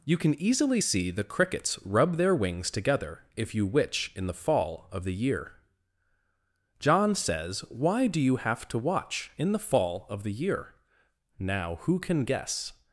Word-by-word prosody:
You 165 +3 +2
can 160 -3 +3
easily 250 - +3
see 90 - +2
the 100 +3 -3
crickets - - 0
rub 130 - +4
their 180 +3 +4
wings 90 - -1
together - - -1
if 115 0 -5
you 105 -2 +1
witch - - +1
in 95 -1 -5
the 90 - -3
fall 90 +1 -1
of 95 -2 -7
the 95 0 -3
year. 125 +8 -2 1.3
John 210 +1 +5
says, 85 - -2
Why 180 - +2
do 165 -9 0
you 130 -1 +4
have 115 0 -3
to 120 - -2
watch - - -2
in 165 +8 0
the 215 - +1
fall 130 - 0
of 100 0 -8
the 105 - -4
year? 100 - -3 0.6
Now 95 -3 -3
who 170 - 0
can 175 -6 0
guess? 110 - -2
115 Hz, 170 wpm, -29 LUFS, -, 1.3 s, John